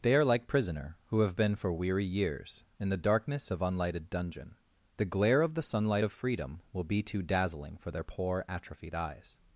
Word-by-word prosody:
They 120 +2 +6
are 150 +1 +7
like 120 -2 +4
prisoner 80 - 0
who 110 - +2
have 105 -5 +4
been 105 0 +3
for 100 -4 -2
weary 95 +3 0
years 95 -7 -2
in 100 - -1
the 95 - +1
darkness 110 - +2
of - - -2
unlighted 90 -2 -1
dungeon. 90 -3 -6 0.4
The 105 - +2
glare 105 - +5
of 165 -1 +1
the 165 - -1
sunlight 105 -6 +3
of 105 -1 0
freedom 85 - -3
will 90 -2 -4
be 105 +5 +1
too 105 -1 -3
dazzling 85 -5 -1
for - - -8
their - - -5
poor 90 0 -3
atrophied - - -9
eyes. - - -6
100 Hz, 200 wpm, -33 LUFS, 90-110 Hz, 0.4 s, are